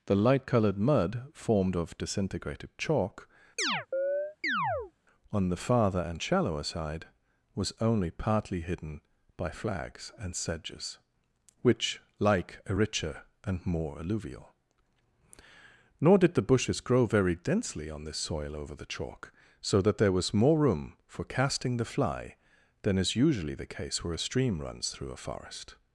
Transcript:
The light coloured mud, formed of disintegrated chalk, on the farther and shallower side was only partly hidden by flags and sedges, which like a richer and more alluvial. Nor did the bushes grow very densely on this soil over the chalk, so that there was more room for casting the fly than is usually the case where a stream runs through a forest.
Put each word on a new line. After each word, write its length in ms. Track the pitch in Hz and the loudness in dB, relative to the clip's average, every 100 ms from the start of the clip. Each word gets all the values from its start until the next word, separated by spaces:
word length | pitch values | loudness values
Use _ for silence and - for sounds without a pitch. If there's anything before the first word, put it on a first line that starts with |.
The 100 | - | 2
light 300 | 101 113 135 | 4 6 4
coloured 340 | - 120 107 98 | 4 4 4 2
mud, 520 | 113 139 90 120 131 | 2 4 2 -2 -10
formed 440 | - - 104 95 | -10 0 2 4
of 220 | 90 82 - | 0 -4 -6
disintegrated 760 | 87 - 95 85 78 71 73 - | -6 -4 -4 -4 -8 -10 -14 -8
chalk, 520 | - 143 92 - - _ _ - - - - 539 554 571 587 605 - 1077 932 605 403 _ _ _ _ | -2 0 0 -6 -20 _ _ -6 -4 -4 -4 -2 -2 -2 -4 -6 -4 -2 -2 -4 -6 _ _ _ _
on 180 | - 92 | -2 -2
the 60 | 87 | -2
farther 440 | - 123 101 92 | 0 2 2 0
and 200 | 82 82 | -4 -6
shallower 440 | - 185 139 76 | -2 0 0 -2
side 420 | - 85 78 80 - _ _ _ _ - | -6 -6 -6 -8 -12 _ _ _ _ -6
was 160 | 95 - | -6 0
only 300 | 113 113 85 | 0 2 -2
partly 500 | - - 107 - 90 | -4 -2 -2 -2 -6
hidden 400 | 80 85 78 76 _ _ _ - | -4 -8 -8 -12 _ _ _ -8
by 140 | 87 | -8
flags 600 | - 107 92 60 - - - | -6 -6 -6 -8 -14 -18 -10
and 200 | 92 - | -8 -6
sedges, 600 | - 82 - - - - _ _ _ _ _ _ | -6 -6 -8 -12 -12 -14 _ _ _ _ _ _
which 380 | 123 110 - - _ _ | 4 4 0 -6 _ _
like 420 | 104 98 - - - | 2 2 0 -14 -4
a 80 | |
richer 520 | 95 107 - 80 69 - _ | 0 0 0 -6 -8 -16 _
and 200 | - 90 | -6 -4
more 340 | - 82 78 71 | -2 -2 -2 -6
alluvial. 540 | 82 107 73 62 - _ _ _ _ _ _ _ _ - - - - _ _ _ | -4 -4 -4 -14 -20 _ _ _ _ _ _ _ _ -20 -20 -20 -20 _ _ _
Nor 180 | 151 202 | 6 8
did 160 | 180 | 6
the 140 | - 101 | 4 4
bushes 320 | 131 - 92 | 4 4 -4
grow 260 | - 127 113 | 2 4 6
very 280 | 107 92 | 4 4
densely 540 | 85 - 190 - - 78 | 0 0 -2 -2 -10 -10
on 180 | 76 | -10
this 120 | 78 - | -10 -8
soil 380 | - 80 73 | -6 -4 -6
over 200 | 76 71 | -8 -10
the 100 | 73 | -12
chalk, 480 | - - 65 - - _ _ _ | -12 -8 -8 -10 -20 _ _ _
so 200 | - 104 | 2 4
that 180 | 98 - | 4 4
there 140 | 104 | 4
was 200 | 92 - | 4 2
more 240 | 104 127 160 | 4 6 6
room 400 | 143 80 65 - _ | 4 2 -4 -14 _
for 180 | - | -12
casting 520 | 87 - 135 - 131 120 | -6 -2 -2 -2 -2 -2
the 140 | 113 | -2
fly 460 | - 110 64 60 - _ _ _ _ | -2 -2 -4 -10 -18 _ _ _ _
than 140 | 117 95 | 2 2
is 180 | 90 | 2
usually 400 | 107 151 120 76 | 4 4 2 -2
the 180 | 67 69 | -6 -10
case 300 | - 73 - | -10 -8 -6
where 100 | 87 | -4
a 120 | 80 | -4
stream 360 | - 123 131 85 | -2 0 0 -2
runs 300 | 65 60 - | -6 -8 -10
through 200 | - 67 | -8 -12
a 60 | 64 | -10
forest. 580 | - 50 - - - - _ | -10 -10 -12 -16 -16 -20 _